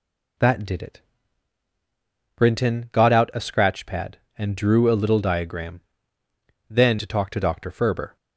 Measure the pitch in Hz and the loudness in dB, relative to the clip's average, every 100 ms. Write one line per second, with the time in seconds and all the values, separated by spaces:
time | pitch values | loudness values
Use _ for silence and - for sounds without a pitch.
0 | _ _ _ _ 120 104 101 92 - - | _ _ _ _ 0 0 -6 -8 -10 -18
1 | _ _ _ _ _ _ _ _ _ _ | _ _ _ _ _ _ _ _ _ _
2 | _ _ _ _ 117 113 123 117 117 - | _ _ _ _ 2 2 -2 -4 -4 2
3 | 117 117 117 117 - - 98 - - 87 | 4 4 2 -4 -6 0 0 0 -10 -10
4 | 95 - _ - 104 98 101 113 120 110 | -10 -14 _ -8 -6 -2 2 4 2 0
5 | 104 110 98 87 85 85 82 87 _ _ | 0 0 0 -4 -6 -10 -12 -16 _ _
6 | _ _ _ _ _ _ _ 110 123 107 | _ _ _ _ _ _ _ 2 2 2
7 | 104 110 98 107 92 82 90 - 117 92 | -2 -4 -4 -2 -4 -4 -10 -4 -2 -2
8 | - _ _ | -10 _ _